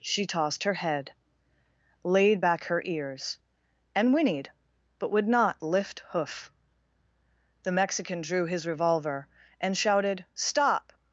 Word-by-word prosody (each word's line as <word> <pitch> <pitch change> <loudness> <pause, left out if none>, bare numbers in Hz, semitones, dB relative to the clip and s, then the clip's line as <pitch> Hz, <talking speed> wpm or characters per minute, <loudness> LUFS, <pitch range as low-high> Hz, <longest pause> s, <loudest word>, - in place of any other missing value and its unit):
She 200 - 0
tossed 155 -4 -1
her 200 - +2
head, 160 -6 -3 0.9
laid 195 +3 +5
back 175 -3 +2
her 170 -1 0
ears, 140 -6 -5 0.6
and 245 +5 +4
whinnied, 190 - +2 0.5
but - - -4
would 210 0 +2
not 235 -6 +3
lift 185 +5 -1
hoof. - - -5 1.1
The 185 - -2
Mexican 185 -2 0
drew 175 +2 -1
his 170 -1 -4
revolver 160 -4 0 0.3
and 190 +1 -1
shouted, 200 -2 +2
"Stop!" 285 -1 +1
180 Hz, 125 wpm, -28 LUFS, 165-200 Hz, 1.1 s, laid